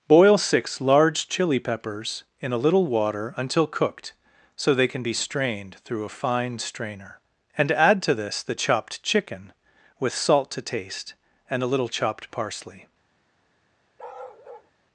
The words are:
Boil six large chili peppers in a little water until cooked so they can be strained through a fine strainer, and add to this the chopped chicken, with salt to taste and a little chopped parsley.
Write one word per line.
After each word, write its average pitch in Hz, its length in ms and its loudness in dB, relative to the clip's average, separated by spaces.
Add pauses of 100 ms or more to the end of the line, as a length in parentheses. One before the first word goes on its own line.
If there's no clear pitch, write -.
Boil 190 300 10
six - 440 -2
large 147 480 4
chili 160 300 0
peppers 110 640 -8 (160)
in 131 120 -6
a 123 60 -2
little 165 280 4
water 107 520 -2
until 135 300 0
cooked - 460 -4 (420)
so - 180 0
they 127 140 4
can 127 160 -6
be 117 100 -2
strained 104 640 -6 (100)
through 107 180 -6
a 101 120 -10
fine 123 440 -4
strainer, 101 600 -10 (380)
and 147 140 2
add 170 320 4
to 156 100 0
this 107 320 -4
the 120 120 -6
chopped - 480 -2
chicken, 101 500 -4 (460)
with 127 140 -2
salt 143 380 2
to 127 100 -8
taste - 520 -10 (360)
and 127 140 -2
a 123 40 -2
little 131 200 0
chopped - 440 -4
parsley. 98 580 -10 (2000)